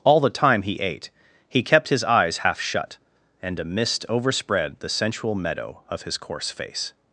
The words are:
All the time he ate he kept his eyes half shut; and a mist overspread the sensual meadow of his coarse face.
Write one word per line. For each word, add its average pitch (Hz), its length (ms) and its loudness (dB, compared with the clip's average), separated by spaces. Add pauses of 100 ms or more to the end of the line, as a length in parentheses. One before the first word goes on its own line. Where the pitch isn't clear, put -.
All 147 160 8
the 139 100 4
time 113 340 4
he 98 160 -4
ate 92 300 -6 (380)
he 123 160 2
kept 156 260 4
his 127 140 2
eyes 90 360 2
half - 240 0
shut; - 380 -6 (420)
and 92 180 -4
a 82 60 -6
mist 98 440 -2
overspread 107 720 -2
the 87 80 -8
sensual 110 460 -2
meadow 82 540 -6
of 85 140 -6
his - 140 -8
coarse - 340 -8
face. - 420 -10 (200)